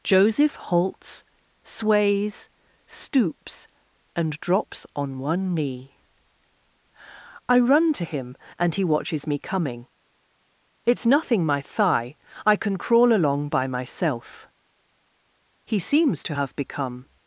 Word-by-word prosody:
Joseph 220 +10 +4
halts, 175 +2 -2 0.4
sways, 210 -1 +1 0.4
stoops, 225 - -1 0.5
and 165 -2 0
drops 185 +6 -1
on 140 -2 -4
one 175 +7 -1
knee. 135 -4 -4 1.5
I 250 0 +6
run 295 +6 +5
to 170 - -2
him 130 -5 -7 0.2
and 175 -2 +1
he 195 -2 +1
watches 155 -1 -1
me 145 -1 0
coming. 135 -9 -4 1.0
"It's 240 0 +2
nothing 240 - +3
my 145 -2 +1
thigh. 125 -1 0 0.3
I 210 0 +7
can 200 -2 -2
crawl 235 +4 +5
along 145 -7 +2
by 130 -1 0
myself." 125 +1 -4 1.2
He 215 -3 0
seems 290 - +2
to 150 - -3
have 140 -2 -3
become 130 -2 -5
170 Hz, 115 wpm, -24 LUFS, 140-215 Hz, 1.5 s, I